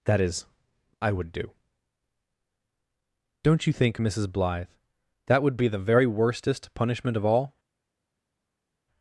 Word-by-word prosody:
That 105 -2 +3
is 90 -2 -2 0.5
I 105 -2 +1
would 90 -4 -5
do. - - -8 1.9
Don't 160 +2 +4
you 155 - +2
think, 120 -4 +1
Missus 110 -2 -1
Blythe, 90 -1 -3 0.6
that 135 - +4
would 140 -3 +1
be 125 0 +2
the 105 -3 -4
very 115 +7 +5
worstest 120 +4 -1
punishment 120 0 -2
of 105 -1 -2
all?" 125 +6 +2
115 Hz, 125 wpm, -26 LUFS, 100-125 Hz, 1.9 s, very